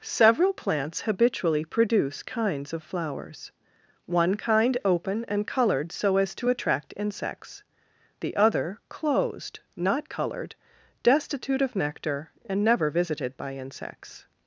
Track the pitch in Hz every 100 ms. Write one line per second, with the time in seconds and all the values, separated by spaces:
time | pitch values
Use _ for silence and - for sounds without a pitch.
0 | - - 220 233 381 392 - 151 147 -
1 | - 190 240 - 170 151 160 - 226 226
2 | 143 - - 233 220 143 143 165 - 180
3 | 160 139 151 156 - _ _ _ _ _
4 | - 175 170 208 - 220 233 254 196 175
5 | - 214 233 202 214 - 233 139 170 -
6 | 202 190 196 - 240 247 - 143 _ -
7 | 208 - 95 - - - _ _ _ _
8 | _ _ 156 - 220 165 151 208 _ -
9 | 302 247 131 - - - _ - 180 262
10 | - - 131 - 165 - _ _ _ _
11 | 233 269 - 262 - 269 269 202 147 -
12 | 160 143 156 _ - 196 214 233 151 156
13 | 175 156 131 - 139 135 131 - - -
14 | - - _ _